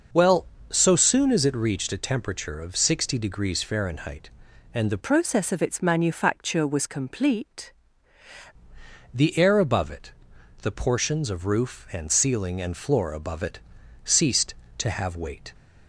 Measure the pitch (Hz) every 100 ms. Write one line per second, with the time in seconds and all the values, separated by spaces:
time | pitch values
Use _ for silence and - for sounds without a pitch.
0 | - 165 180 185 - - - - - 175
1 | - 254 277 220 139 123 110 101 - 95
2 | - 131 107 92 - 78 85 - - 160
3 | - 131 104 98 98 85 - 107 95 80
4 | - 73 - - - - - 120 110 104
5 | - 294 339 220 - 175 151 - 180 165
6 | 170 - 196 - - 170 151 143 - 143
7 | 131 - 285 220 - - - _ _ _
8 | _ _ - - - - - - - -
9 | - 120 143 - 185 208 156 113 73 73
10 | - - - - - - 110 - - 120
11 | - 156 131 90 95 104 127 - - 90
12 | 78 - 139 117 92 90 90 87 - 139
13 | 82 78 78 82 90 - - - - -
14 | - - 147 - - - - - - 90
15 | 92 82 80 - - - - -